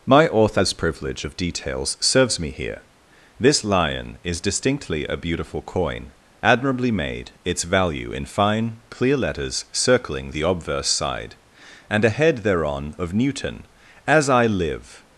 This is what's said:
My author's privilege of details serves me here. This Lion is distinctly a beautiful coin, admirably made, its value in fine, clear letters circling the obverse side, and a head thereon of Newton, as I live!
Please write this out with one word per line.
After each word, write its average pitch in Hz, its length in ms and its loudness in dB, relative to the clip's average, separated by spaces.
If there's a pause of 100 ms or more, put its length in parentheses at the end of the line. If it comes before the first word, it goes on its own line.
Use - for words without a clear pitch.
My 147 240 6
author's 104 440 2
privilege 73 520 -4
of 76 120 -10
details 71 640 -6
serves - 400 2
me 78 120 -6
here. 58 320 -8 (540)
This 135 280 6
Lion 71 580 0
is 87 160 -4
distinctly 101 680 -2
a 76 120 -4
beautiful 80 440 -4
coin, 67 520 -4 (280)
admirably 123 500 2
made, 65 400 -4 (120)
its 87 220 -2
value 82 480 0
in 69 120 -6
fine, 110 540 -2 (100)
clear 131 280 0
letters 73 560 -4
circling 78 580 0
the 73 120 -4
obverse 80 440 -2
side, 58 480 -4 (540)
and 107 160 2
a 113 60 4
head 143 280 2
thereon 76 580 0
of 87 160 -4
Newton, 107 520 -2 (420)
as 143 220 4
I 120 180 4
live! 82 560 -2 (160)